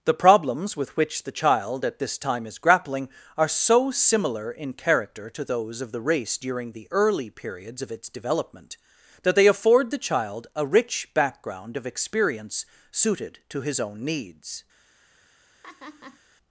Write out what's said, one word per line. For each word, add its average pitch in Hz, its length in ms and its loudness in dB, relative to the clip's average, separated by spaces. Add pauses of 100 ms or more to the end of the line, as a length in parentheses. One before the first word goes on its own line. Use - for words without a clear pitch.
The 160 100 4
problems 175 600 6
with 143 220 -6
which - 260 -2
the 139 80 -10
child 127 540 0
at 117 140 -4
this - 180 -4
time 123 300 -4
is 107 100 -14
grappling 151 500 2 (300)
are 156 100 2
so 254 440 2
similar 127 600 0
in 135 220 -10
character 113 560 -2
to 143 160 -8
those 117 340 -4
of 120 120 -8
the 117 100 -6
race 131 380 0
during 123 320 -6
the 107 180 -16
early 185 400 0
periods 110 540 -10
of 113 80 -10
its - 180 -12
development 120 680 -10 (440)
that 185 140 2
they 196 100 6
afford 226 460 6
the 285 80 -4
child 117 560 -4
a 151 100 -2
rich 196 480 0
background 117 640 -2
of 117 80 -8
experience 120 800 -4 (280)
suited 156 460 -2 (100)
to 143 120 -6
his 127 200 -4
own 107 240 -6
needs. 123 580 -8 (1900)